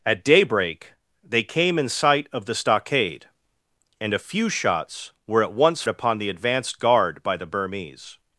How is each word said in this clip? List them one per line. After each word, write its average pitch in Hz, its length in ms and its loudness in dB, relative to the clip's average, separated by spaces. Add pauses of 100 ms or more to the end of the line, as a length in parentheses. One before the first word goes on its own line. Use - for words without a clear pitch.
At 110 200 -2
daybreak 110 680 2 (300)
they 117 200 -2
came 175 340 -2
in 143 100 -2
sight 147 460 2
of 110 120 -8
the 113 100 -6
stockade, 107 720 -2 (720)
and 107 160 -2
a - 100 -6
few 220 240 -2
shots - 640 -4 (160)
were 110 160 2
at 98 100 -4
once 156 340 2
upon 113 300 0
the 104 140 -4
advanced 120 480 -4
guard 110 440 2
by 95 140 -2
the 90 80 -10
Burmese. 92 720 -8 (220)